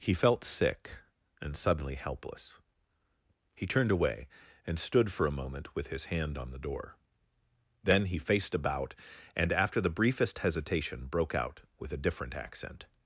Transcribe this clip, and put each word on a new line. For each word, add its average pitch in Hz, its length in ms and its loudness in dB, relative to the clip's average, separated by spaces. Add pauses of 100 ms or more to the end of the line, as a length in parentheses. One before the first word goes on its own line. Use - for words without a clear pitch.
He 95 140 4
felt 120 280 4
sick, - 460 2 (540)
and 73 120 -6
suddenly 73 380 0
helpless. - 640 -8 (920)
He - 140 -6
turned 120 240 4
away 69 360 2 (380)
and 85 140 -2
stood 113 320 4
for 87 160 0
a 73 100 -2
moment 67 380 -8
with 73 140 -4
his - 160 -4
hand 78 340 -2
on 64 100 -8
the 65 80 -10
door; 69 400 -8 (880)
then 98 220 6
he 90 120 -2
faced 101 380 2
about 69 400 -2 (400)
and 85 160 2
after 95 280 2
the 90 140 2
briefest 120 460 2
hesitation 78 680 -2
broke 80 300 0
out 60 260 -4 (160)
with - 160 -8
a 69 80 -6
different 67 320 -4
accent. - 540 -10 (180)